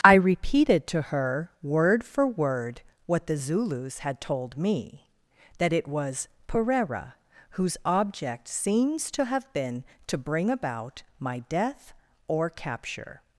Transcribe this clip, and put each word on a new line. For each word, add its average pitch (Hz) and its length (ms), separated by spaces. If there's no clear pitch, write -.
I 196 120
repeated 190 720
to 160 160
her 139 480
word 165 420
for - 220
word 135 560
what 170 220
the 156 100
Zulus 143 640
had 139 220
told 127 340
me, 151 520
that 170 160
it 165 140
was 143 400
Pereira, 220 680
whose 185 320
object 175 640
seems 254 640
to 277 140
have 262 260
been 127 320
to - 80
bring 156 340
about 127 520
my 123 220
death 220 440
or 160 200
capture. - 760